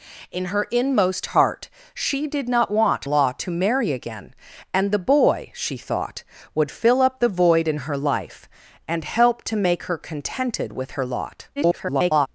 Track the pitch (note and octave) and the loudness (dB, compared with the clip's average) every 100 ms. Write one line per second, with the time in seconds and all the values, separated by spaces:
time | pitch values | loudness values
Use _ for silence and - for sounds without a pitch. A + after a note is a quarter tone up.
0 | - - - F#3+ F#3 G3+ - A#3+ C4+ B3+ | -20 -20 -10 -6 -4 -2 -2 0 2 2
1 | F#3 F#3 - E3+ B2+ - - - - - | 2 -2 2 4 4 0 -14 -20 -20 -8
2 | - C4+ D4 C#4+ A#3+ A#3+ A#3 G#3 G#3+ A#2+ | -4 -4 -2 -4 0 0 2 2 2 0
3 | C#3 D3 C3+ - - E3+ F#3+ C4 G#3+ C3 | 0 2 2 0 -6 -2 0 0 -2 -4
4 | - G#2+ E2 - - - - F#3+ G3 G3+ | -6 -10 -14 -20 -20 -20 -4 -2 0 0
5 | F3+ D4 G#3+ G2 C2+ - - B2+ - A2 | 4 4 4 2 -6 -10 -8 -8 -2 -2
6 | D#2 - - - - - D3 - A3+ B3+ | -2 -10 -20 -20 -6 -2 -2 2 2 4
7 | C4 - A#3+ F3 F3 E3 D#3+ D3 C3+ C#3+ | 2 2 -2 4 4 4 2 -2 -4 -2
8 | C#3+ A#2 E2+ - - - - - - E3 | 0 -2 -4 -16 -20 -20 -20 -18 -6 -6
9 | - - A#3+ A#3 - G#3+ F#3 F3 - E3 | -4 2 2 2 -4 -2 0 0 -4 -8
10 | - D3+ - - B3+ - A2+ A#2+ C3 - | -6 -10 -8 -4 -4 -4 -6 -4 -6 -4
11 | B2+ A#2 C#2+ - - C#4 D4 - F#3 C3+ | -2 -4 -6 -10 -12 -2 0 0 -2 0
12 | F3+ D#3 C#3 | 2 2 2